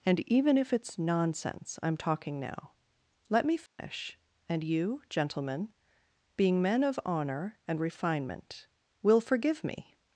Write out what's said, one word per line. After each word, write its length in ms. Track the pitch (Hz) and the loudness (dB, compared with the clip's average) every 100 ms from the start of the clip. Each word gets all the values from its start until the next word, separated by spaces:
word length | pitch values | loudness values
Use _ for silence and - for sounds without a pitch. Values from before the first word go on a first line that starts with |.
And 140 | - 180 | 2 2
even 360 | - 240 294 269 | 4 4 6 4
if 160 | 262 | 2
it's 240 | 160 - - | -2 -2 -4
nonsense 800 | 165 170 165 156 - - - - | 0 2 2 0 -6 -8 -12 -4
I'm 140 | 165 156 | -2 -2
talking 420 | - 160 - 143 | -2 -2 -4 -8
now, 320 | 131 - - _ _ _ _ _ _ | -8 -10 -14 _ _ _ _ _ _
let 160 | 220 | 0
me 120 | 285 330 | 2 -2
finish, 640 | - - - - - - _ _ - | -4 -14 -12 -10 -12 -16 _ _ -4
and 140 | 165 | -4
you, 380 | 156 160 180 277 _ | 0 0 0 -4 _
gentlemen, 600 | 175 147 - 139 135 214 _ _ _ _ _ _ - | -2 -2 -2 -4 -4 -6 _ _ _ _ _ _ 2
being 240 | 190 180 | 4 4
men 220 | 185 240 | 2 2
of 160 | 285 262 | 0 -2
honor 540 | - 165 143 135 196 - - | -2 -2 -2 -4 -6 -10 -6
and 120 | 160 | -4
refinement, 880 | 165 - 170 156 131 - _ - - _ _ _ | -4 -4 -2 -2 -4 -8 _ -18 -18 _ _ _
will 180 | 202 226 | 4 4
forgive 420 | 226 254 294 311 | 4 0 2 -2
me! 320 | - - - _ _ | -6 -8 -14 _ _